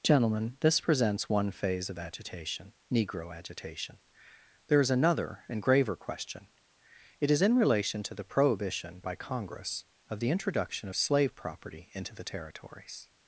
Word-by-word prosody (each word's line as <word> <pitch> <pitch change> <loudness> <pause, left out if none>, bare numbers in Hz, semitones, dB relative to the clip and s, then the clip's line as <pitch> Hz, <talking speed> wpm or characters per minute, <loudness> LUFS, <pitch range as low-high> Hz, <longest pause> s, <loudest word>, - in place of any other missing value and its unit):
Gentlemen, 115 -4 +4
this 160 +1 +6
presents 120 -10 +2
one 100 -2 +2
phase 90 -1 -2
of 95 -3 -8
agitation 85 +2 -7 0.2
negro 95 -8 -1
agitation: 85 - -9 0.7
there 145 -1 +6
is 135 - +3
another 130 - +2
and 110 -3 -4
graver 130 0 +5
question, - - -8 0.7
it 145 - +1
is 150 +4 +5
in 220 +5 +6
relation 110 - +3
to - - -6
the 100 - -7
prohibition 95 -7 +1
by 90 0 -5
Congress 115 -1 -6 0.2
of 110 - -6
the 120 +4 +1
introduction 190 - -2
of 95 - -8
slave 145 -2 +3
property - - -11
into - - -7
the - - -11
Territories. - - -11
110 Hz, 150 wpm, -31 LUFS, 95-140 Hz, 0.7 s, this